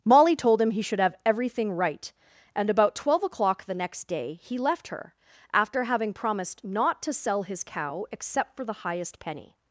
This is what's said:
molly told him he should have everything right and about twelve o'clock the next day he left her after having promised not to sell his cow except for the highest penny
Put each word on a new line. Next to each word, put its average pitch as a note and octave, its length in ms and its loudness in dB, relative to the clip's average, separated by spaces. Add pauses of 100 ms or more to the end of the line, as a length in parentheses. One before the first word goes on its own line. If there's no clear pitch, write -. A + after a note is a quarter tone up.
molly D4 320 8
told A3+ 260 4
him A3+ 100 4
he G#3 100 -2
should - 180 -2
have F#3 260 2
everything A3+ 460 0
right F3 400 -2 (440)
and G#3 140 0
about G#3 260 4
twelve E4 280 0
o'clock G3 420 -2
the F#3+ 100 -6
next F3+ 320 -8
day D3+ 340 -6
he B3 160 -8
left C#4 300 -4
her - 260 -12 (400)
after A#3+ 320 0
having A3 280 -2
promised G3+ 500 -6
not A3+ 400 -2
to D4+ 100 -4
sell G3+ 300 -4
his F#3+ 200 -10
cow D#3 480 -8
except - 460 -6
for C4 80 -8
the G#3+ 200 -8
highest F3 340 -6
penny D3 380 -12 (140)